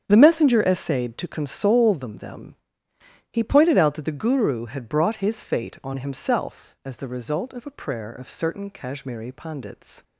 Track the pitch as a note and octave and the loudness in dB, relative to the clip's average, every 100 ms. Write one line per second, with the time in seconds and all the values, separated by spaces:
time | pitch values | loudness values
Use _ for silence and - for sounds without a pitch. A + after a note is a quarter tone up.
0 | - G#3 D4+ - D4 A#3 - F3+ - C3+ | 6 8 8 8 4 4 2 0 0 -2
1 | B2 - E3+ - C#3+ - G3+ A#3+ A#3 D#3+ | -2 -6 -8 -6 -6 -2 2 4 4 2
2 | A#2+ G#2 - A2 G#2+ - _ _ _ _ | -4 -10 -12 -12 -16 -20 _ _ _ _
3 | _ _ _ A#3 A3 C#4 D#4+ A3+ D#3 D3 | _ _ _ -4 4 6 6 4 2 0
4 | D3 C#3+ A3+ C4+ F#3+ A#2+ A#2 C3+ A2+ D3+ | -6 -2 -2 0 0 -2 -6 -8 -4 0
5 | F3+ - G3 A3+ - C3 G#2+ - C3 C3+ | 0 0 -4 -4 -4 -4 -4 -10 -8 -8
6 | C#3 C3+ - A3 - - - _ C3+ B2+ | -8 -6 -2 -2 -2 -12 -20 _ -12 -8
7 | B2+ B2+ A2+ D3+ B3+ B3 D4 - - A#2+ | -8 -8 -4 -4 -4 -10 -14 -10 -6 -6
8 | G#2+ - B2+ - E3 - G3+ - B2+ C#3 | -6 -12 -16 -4 -4 -4 -12 -10 -10 -8
9 | C3 A#2 A#2 - E3 D3+ G#2+ - - - | -8 -8 -10 -10 -10 -8 -10 -14 -18 -20
10 | _ | _